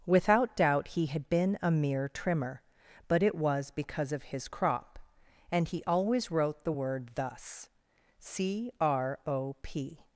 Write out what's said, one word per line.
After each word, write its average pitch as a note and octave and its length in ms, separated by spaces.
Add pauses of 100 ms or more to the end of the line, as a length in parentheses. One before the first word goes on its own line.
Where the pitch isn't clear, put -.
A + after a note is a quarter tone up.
Without G#3 520
doubt C#3+ 320
he E3 180
had C#3 220
been F#3 320
a F3+ 80
mere C#3+ 400
trimmer, C3+ 540 (440)
but E3+ 140
it G3+ 140
was C#3+ 360
because D3 400
of D3 120
his - 240
crop - 520 (540)
and E3+ 140
he - 220
always G3+ 420
wrote D3+ 340
the E3 80
word C3 460
thus: - 540 (500)
C G3+ 500 (120)
R C#3 440
O C3+ 380
P. D3 360 (160)